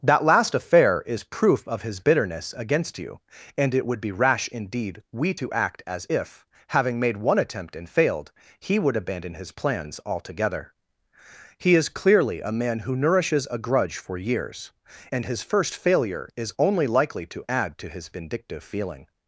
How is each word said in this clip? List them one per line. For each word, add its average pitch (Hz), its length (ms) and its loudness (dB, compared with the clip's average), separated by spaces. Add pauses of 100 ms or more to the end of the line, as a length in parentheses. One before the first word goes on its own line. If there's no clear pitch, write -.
That 143 200 4
last 165 320 4
affair 123 500 4
is 113 180 -4
proof - 440 2
of 113 160 -4
his 104 160 -8
bitterness 101 580 0
against 139 400 -2
you, - 220 -10 (360)
and 139 160 2
it 127 140 2
would 117 160 -2
be 107 100 -4
rash 117 360 2
indeed 107 640 -6
we 151 240 -2
to - 180 -6
act 107 340 -2
as 87 220 -8
if, - 380 -4 (220)
having 123 340 0
made 120 160 0
one 131 220 2
attempt 98 360 -6
and 85 140 -12
failed, 113 420 0 (280)
he 208 200 -2
would 143 160 2
abandon 90 380 -4
his 87 180 -12
plans 87 540 -6
altogether. 90 680 -4 (840)
He 180 180 4
is 160 140 4
clearly 139 540 4
a 107 100 -4
man 117 280 0
who 127 140 -4
nourishes 151 560 2
a 120 60 -4
grudge 113 400 0
for 92 220 -8
years, 98 520 -4 (420)
and 127 140 -4
his 127 180 -6
first - 320 0
failure 113 600 0
is 113 220 -6
only 170 300 2
likely 113 400 0
to - 200 -10
add 110 300 -4
to 87 100 -12
his 82 200 -12
vindictive 82 560 -10
feeling. 87 420 -8 (220)